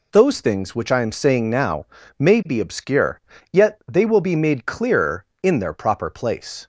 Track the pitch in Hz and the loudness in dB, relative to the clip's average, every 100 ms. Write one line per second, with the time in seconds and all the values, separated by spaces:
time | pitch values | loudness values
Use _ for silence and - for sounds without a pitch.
0 | _ 202 277 - 123 98 95 117 113 127 | _ 4 4 2 -2 -2 -6 -8 -2 0
1 | 113 - 147 127 110 123 123 76 - - | 0 0 0 0 0 -2 -2 -4 -8 -20
2 | - _ 147 226 156 117 87 - - 135 | -20 _ 2 2 2 -4 -4 -8 -2 0
3 | 78 - _ - _ 175 208 208 - 135 | 0 -4 _ -20 _ 2 2 0 -4 -2
4 | 220 220 175 160 156 143 - - 247 147 | 2 0 0 -2 0 -2 -6 -6 0 0
5 | 78 85 _ _ 185 147 87 - 110 101 | 0 -4 _ _ -2 0 -4 -4 -4 -2
6 | 82 - 120 - - - | -6 -6 -6 -6 -10 -18